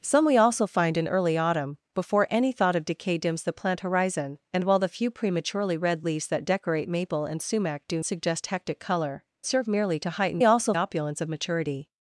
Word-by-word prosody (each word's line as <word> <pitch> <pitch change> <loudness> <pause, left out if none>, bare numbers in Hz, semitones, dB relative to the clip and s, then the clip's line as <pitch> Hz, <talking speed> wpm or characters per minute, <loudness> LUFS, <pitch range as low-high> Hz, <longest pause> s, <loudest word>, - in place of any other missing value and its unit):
Some 295 +2 +5
we 295 -4 +5
also 225 -1 +6
find 170 -4 +1
in 165 - +1
early 175 -3 +2
autumn, 155 -4 0 0.2
before 200 +2 +2
any 245 +4 +3
thought 185 -7 +2
of 165 -3 -1
decay 170 +1 -2
dims 165 -1 -2
the 170 - -2
plant 185 +1 -2
horizon 180 -6 -1
and 185 0 0
while 195 +1 +5
the 190 - +1
few 235 +7 -3
prematurely 200 -3 -2
red 170 -1 -1
leaves 155 -2 -2
that - - -2
decorate 175 -5 -1
Maple 170 -3 -2
and 155 +2 -6
Sumac 160 -9 -2
do 165 -1 -2
suggest 170 -3 -2
hectic 185 -2 -5
color, 160 -7 -3 0.2
serve 260 -3 +1
merely 205 -7 0
to 175 - -4
heighten 185 +2 -1
also 225 0 +6
opulence 165 -3 -2
of 160 - -3
maturity. 155 -3 -4
175 Hz, 200 wpm, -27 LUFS, 160-195 Hz, 0.2 s, also